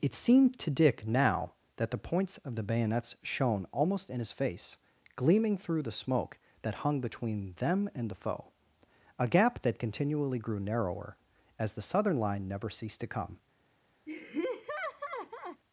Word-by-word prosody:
It 140 Hz, -, 0 dB
seemed 255 Hz, +1 st, +7 dB
to 160 Hz, -, -1 dB
Dick 140 Hz, -6 st, +5 dB
now 125 Hz, +5 st, +3 dB, 0.2 s
that -, -, -2 dB
the -, -, -1 dB
points 185 Hz, +2 st, -1 dB
of 130 Hz, -5 st, -8 dB
the 110 Hz, -, -3 dB
bayonets 115 Hz, +2 st, 0 dB
shone 110 Hz, -, 0 dB
almost 185 Hz, +9 st, +1 dB
in 125 Hz, -, -6 dB
his 115 Hz, -3 st, -3 dB
face, -, -, -4 dB, 0.4 s
gleaming 205 Hz, -, +5 dB
through 165 Hz, -4 st, -2 dB
the 115 Hz, -, -5 dB
smoke -, -, -2 dB, 0.2 s
that -, -, -4 dB
hung 145 Hz, -2 st, +1 dB
between 110 Hz, -5 st, -5 dB
them 190 Hz, -, +1 dB
and 120 Hz, -4 st, -4 dB
the 95 Hz, -, -8 dB
foe, -, -, -6 dB, 0.7 s
a 125 Hz, -, +3 dB
gap 215 Hz, -, +5 dB
that 120 Hz, -3 st, 0 dB
continually 140 Hz, +3 st, -1 dB
grew 110 Hz, -2 st, -4 dB
narrower 100 Hz, -2 st, -3 dB, 0.4 s
as 110 Hz, -3 st, -1 dB
the 105 Hz, -, -8 dB
Southern 185 Hz, -, +2 dB
line 100 Hz, -3 st, -1 dB
never 100 Hz, +3 st, -5 dB
ceased 110 Hz, +1 st, -5 dB
to -, -, -5 dB
come. -, -, -7 dB
125 Hz, 155 wpm, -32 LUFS, 110-165 Hz, 0.7 s, seemed